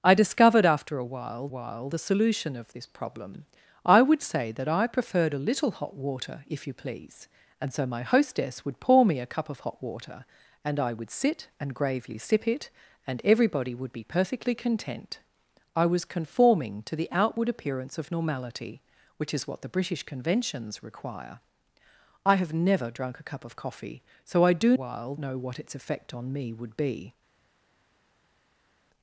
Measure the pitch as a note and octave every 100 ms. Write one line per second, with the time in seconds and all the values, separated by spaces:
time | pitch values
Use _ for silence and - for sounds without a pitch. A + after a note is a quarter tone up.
0 | F3+ F#3+ G#3 - A#3 A3+ F3+ D3+ - C#3+
1 | B2 B2+ A#2+ A#2 C#3 B2+ A#2 A2 C3+ D#3+
2 | - G3+ A3+ G#3 D#3 B2 A2+ B2 - -
3 | A2+ - G2 D3 - _ _ _ - G3+
4 | C4 D4+ - D3+ A2+ A2+ C3+ E3+ A#3+ -
5 | - F#3 D#3+ C#3+ D3+ C#4 C4 - - -
6 | C#3 B2+ - C3 - C#3 - B2+ C#3 A2
7 | D#2 - - _ _ _ C3+ - B2+ A#2+
8 | B2 B3+ D4 - C3 - C#3+ - - C4
9 | A3+ C#3 B2 - - C3+ - - B2 G2+
10 | - - - _ _ _ C#3+ C#3+ B2 A2+
11 | A2+ - C#4+ E4 - _ C#3+ A#2 C#3 C3
12 | - A2 - G#3+ A3+ C4 - _ - _
13 | - B2+ - A3 A3+ D3+ B2 A#2+ C3 A#2+
14 | A2 F3 F#3+ B3+ - A#3 A#3+ A3 - A#2+
15 | - - _ _ _ _ _ E3 E3+ F3
16 | - F3 D#3+ - B3 G3 A2+ G2+ - D3+
17 | E3 F3 G3 - A#3 A#3 D3 C3 C3 -
18 | C#3+ E3+ D#3+ C3 B2 - G2+ - _ _
19 | _ _ D#3 C#3+ - - C3 F#3 F3+ D#3
20 | - C3 C#3 A3 A#3 C3 A2 - A2+ -
21 | C3 G2 A#1+ G#2+ _ _ _ _ _ _
22 | _ _ G3 G3 E3+ D#3+ F3+ F#3+ A#2 A#2
23 | B2+ B2 - C#3+ A#2+ - C3 - G#2+ A#2
24 | _ _ - F3 F3 E3+ A#3 B3+ B2+ A2+
25 | A#2+ C#3 C#3 C3 B2+ B2 - C3+ - C#3+
26 | - B2 B2 C#3+ B2 A2+ A#2 G#2+ D3 A#2
27 | F#2 _ _ _ _ _ _ _ _ _
28 | _ _ _ _ _ _ _ _ _ _